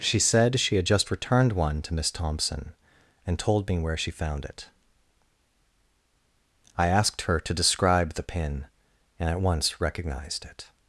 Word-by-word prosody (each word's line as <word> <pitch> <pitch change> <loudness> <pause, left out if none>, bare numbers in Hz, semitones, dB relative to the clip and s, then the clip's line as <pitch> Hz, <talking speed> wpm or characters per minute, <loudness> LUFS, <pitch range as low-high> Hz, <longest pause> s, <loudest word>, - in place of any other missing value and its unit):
She - - +2
said 120 +3 +5
she 105 - +3
had 90 -2 0
just 100 0 +3
returned 125 +6 +2
one 75 -5 -2
to 80 - -10
Miss 80 -1 0
Thompson, 80 -1 -4 0.5
and 85 -1 -2
told 105 -1 0
me 90 -3 -1
where 80 -1 -3
she 80 - -2
found 75 -5 -6
it. - - -16 2.1
I 85 - +3
asked 100 +4 +2
her - - 0
to - - -5
describe 90 -4 +3
the - - -6
pin, 75 -5 -7 0.5
and 85 - -2
at 85 +3 -2
once 90 -5 +1
recognized 75 -5 -5
it. - - -17
85 Hz, 160 wpm, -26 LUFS, 80-100 Hz, 2.1 s, said